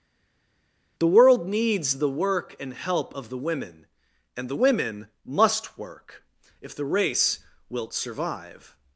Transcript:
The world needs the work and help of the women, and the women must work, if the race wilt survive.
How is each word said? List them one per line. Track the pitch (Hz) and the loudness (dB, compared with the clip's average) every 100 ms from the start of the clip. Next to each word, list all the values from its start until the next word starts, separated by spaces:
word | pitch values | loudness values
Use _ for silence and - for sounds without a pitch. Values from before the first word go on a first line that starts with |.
| _ _ _ _ _ _ _ _ _ _ | _ _ _ _ _ _ _ _ _ _
The | 165 | 6
world | 196 254 247 180 | 8 8 6 2
needs | 208 233 202 143 131 | 0 2 0 -2 0
the | 143 | -2
work | 139 196 190 - - | 0 -2 -2 -4 -12
and | 139 | -10
help | 120 185 175 135 | -8 -2 -2 -2
of | 143 113 | -10 -8
the | 127 | -6
women, | 151 156 98 80 - _ _ _ _ - | -4 -4 -6 -14 -20 _ _ _ _ -10
and | 127 | -6
the | |
women | 143 262 220 120 104 107 _ | 2 2 2 -2 -8 -16 _
must | 123 151 214 - - - | -6 2 2 2 -8 -12
work, | 98 76 - - _ _ _ _ | -12 -14 -20 -20 _ _ _ _
if | 135 - | -16 -8
the | |
race | 139 190 180 117 - - - _ _ | -2 0 0 0 -2 -4 -12 _ _
wilt | 120 113 | -6 -6
survive. | - 123 113 165 110 87 92 - _ _ | -8 -8 -4 -4 -6 -12 -18 -20 _ _